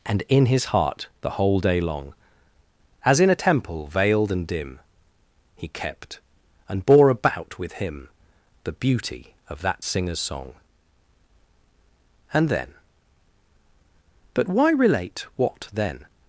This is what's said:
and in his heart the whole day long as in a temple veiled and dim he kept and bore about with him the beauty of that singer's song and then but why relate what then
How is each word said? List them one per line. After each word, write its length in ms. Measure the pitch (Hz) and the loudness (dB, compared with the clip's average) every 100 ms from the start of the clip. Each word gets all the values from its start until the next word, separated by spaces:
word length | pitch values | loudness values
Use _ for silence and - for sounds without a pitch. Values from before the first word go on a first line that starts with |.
and 180 | - 101 - | -4 -4 2
in 180 | 135 120 | 4 4
his 180 | 131 | 2
heart 420 | - 98 73 - - _ | 0 0 0 -4 -16 _
the 100 | - | -8
whole 280 | - 98 98 | -2 0 2
day 200 | 92 90 | 2 0
long 340 | 85 78 69 - _ _ _ _ _ _ _ _ | -2 -6 -10 -18 _ _ _ _ _ _ _ _
as 140 | 135 139 | 2 4
in 100 | 190 | 4
a 60 | |
temple 520 | 180 185 147 - 82 76 | 4 2 2 -2 -10 -4
veiled 440 | 90 101 107 107 | 0 2 2 0
and 160 | 90 82 | -2 -4
dim 320 | 85 69 64 _ _ _ _ _ _ _ | -6 -8 -14 _ _ _ _ _ _ _
he 120 | _ 82 | _ -14
kept 520 | - 80 - - - _ _ _ _ - | -8 -10 -10 -18 -20 _ _ _ _ -8
and 180 | 98 | -4
bore 240 | 92 143 139 | 6 8 8
about 500 | 127 - - 82 - | 4 -2 -2 -14 -10
with 140 | 85 | -10
him 360 | - 92 73 65 _ _ _ _ _ | -6 -8 -8 -16 _ _ _ _ _
the 80 | - | -12
beauty 600 | 78 131 123 - 62 - _ _ | -4 0 0 -4 -12 -18 _ _
of 120 | 76 | -6
that 240 | 92 - | -4 -4
singer's 360 | - 98 90 82 | -4 -4 -4 -6
song 340 | - 69 65 - _ _ _ _ _ _ _ _ _ _ _ _ _ _ _ _ _ | -8 -10 -12 -20 _ _ _ _ _ _ _ _ _ _ _ _ _ _ _ _ _
and 160 | 156 160 | 0 0
then 180 | 85 64 - _ _ _ _ _ _ _ _ _ _ _ _ _ _ _ | -2 -6 -18 _ _ _ _ _ _ _ _ _ _ _ _ _ _ _
but 140 | - 127 | -4 0
why 240 | 196 311 | 2 2
relate 540 | 294 240 113 87 - - - | 4 2 2 -4 -12 -14 -4
what 320 | 127 - - | -4 -4 -10
then 320 | 104 101 65 - _ | -4 -4 -6 -18 _